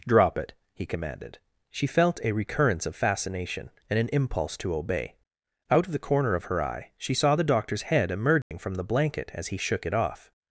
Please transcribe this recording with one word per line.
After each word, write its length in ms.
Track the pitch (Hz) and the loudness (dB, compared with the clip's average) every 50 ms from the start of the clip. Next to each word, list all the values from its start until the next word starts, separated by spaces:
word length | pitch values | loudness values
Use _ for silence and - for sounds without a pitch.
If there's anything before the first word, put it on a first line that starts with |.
| _ | _
"Drop 280 | 123 117 110 95 85 - | 6 6 6 6 6 4
it!" 180 | - 71 - - _ _ _ _ | -4 -6 -8 -12 _ _ _ _
he 140 | - 92 | -10 -6
commanded. 500 | - - 85 82 76 64 - - 58 - - _ _ _ _ _ _ | -6 -4 -4 -4 -6 -8 -10 -12 -16 -16 -18 _ _ _ _ _ _
She 160 | - - 143 | -6 -4 -4
felt 340 | 139 - 165 170 175 170 - - | 2 4 4 4 4 2 0 -2
a 80 | 117 | -2
recurrence 560 | 104 107 101 - - - 147 123 92 82 - | -2 -2 -2 -2 0 2 2 2 2 0 -4
of 80 | 80 80 | -8 -4
fascination, 720 | - - 107 98 - - 95 95 90 90 - - - - - _ _ _ | -2 0 0 0 -2 -4 -6 -4 -6 -6 -6 -8 -10 -10 -14 _ _ _
and 120 | _ 107 110 | _ 0 0
an 100 | 113 - | 0 2
impulse 460 | - 143 135 123 - 92 78 - - | 0 0 0 0 0 -2 -2 -2 -6
to 160 | - - 95 82 | -6 -4 -2 -2
obey. 400 | 78 78 - 92 76 57 - _ _ _ _ _ _ _ _ _ _ _ _ | -2 -2 -2 -2 -2 -4 -6 _ _ _ _ _ _ _ _ _ _ _ _
Out 160 | 135 160 175 | 4 4 4
of 60 | 196 | 2
the 80 | 156 139 | -4 -6
corner 340 | - - 143 139 139 117 95 | 0 0 2 2 2 2 0
of 120 | 87 - | 0 0
her 140 | - 92 85 | -2 -2 0
eye, 300 | 73 65 60 - - - _ | 0 -2 -4 -8 -10 -14 _
she 160 | _ - - 127 | _ -4 -2 0
saw 220 | - - 143 147 | 2 4 4 4
the 80 | 160 170 | 4 2
Doctor's 400 | 147 131 110 - - 107 107 - | 2 2 2 2 -2 -6 -6 -2
head 260 | - 160 143 95 87 | 0 2 2 2 2
emerging 480 | 90 98 113 139 160 156 - _ - | 0 0 2 2 2 2 0 _ -12
from 160 | - - 101 95 | -8 -6 -6 -4
the 140 | 92 90 104 | -4 -4 0
blanket 400 | 110 131 156 151 - - - - - | 0 0 0 0 -2 -6 -8 -6 -8
as 140 | - 82 - | -8 -6 -6
he 80 | 98 | -6
shook 280 | 95 - - 110 92 - | -6 -2 -2 -2 -2 -2
it 80 | 85 - | -2 0
off. 380 | 113 104 76 - - - _ _ _ _ _ | 0 0 -2 -4 -8 -18 _ _ _ _ _